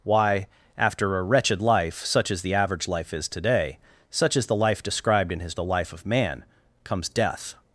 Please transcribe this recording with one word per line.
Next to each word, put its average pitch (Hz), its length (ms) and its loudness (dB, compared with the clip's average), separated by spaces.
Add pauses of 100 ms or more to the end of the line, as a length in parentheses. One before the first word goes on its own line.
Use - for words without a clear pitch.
Why, 104 440 4 (300)
after 101 400 2
a 92 60 0
wretched 104 380 2
life, 101 440 2
such - 260 2
as 90 100 -2
the 92 120 -2
average 98 340 0
life 85 260 -4
is 76 140 -6
today, 90 520 -2 (300)
such - 260 0
as 123 120 0
the 113 80 0
life 107 280 2
described 98 480 0
in 87 80 -4
his 85 160 -8
The 87 100 -4
Life 87 300 -2
of 69 120 -18
Man, 98 400 -2 (380)
comes 92 260 -4
death? - 460 -2 (200)